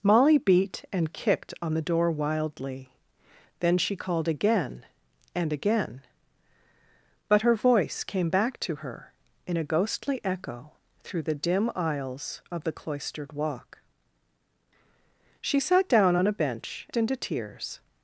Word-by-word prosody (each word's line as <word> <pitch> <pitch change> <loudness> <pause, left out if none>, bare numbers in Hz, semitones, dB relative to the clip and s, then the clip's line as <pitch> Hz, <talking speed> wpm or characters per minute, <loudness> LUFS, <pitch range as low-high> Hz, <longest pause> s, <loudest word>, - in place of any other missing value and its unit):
Molly 255 +9 +7
beat 190 -3 +3
and 170 -4 -1
kicked 205 -2 0
on 160 -2 -1
the 160 - +1
door 170 +2 +2
wildly. 150 -4 -3 0.7
Then 175 0 +3
she 200 +2 +1
called 170 -3 -2
again 165 - +1 0.5
and 170 -3 -1
again 195 - 0 1.3
but 210 +1 +6
her 235 0 +6
voice 235 -1 +3
came 180 -4 -1
back 210 +8 +1
to - - -2
her - - -11 0.3
in 175 - -1
a 165 - 0
ghostly 200 - -1
echo 155 - -5 0.3
through 170 - -4
the 155 +1 -1
dim 180 +9 0
aisles 145 -4 -3
of 170 -3 -6
the 160 - -1
cloistered 145 0 -7
walk. 150 -3 -5 1.6
She 285 - +1
sat 365 +6 +4
down 195 - +6
on 180 +1 +3
a 210 - +3
bench 135 - -4
into 235 +3 +1
tears. - - -6
175 Hz, 135 wpm, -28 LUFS, 155-210 Hz, 1.6 s, Molly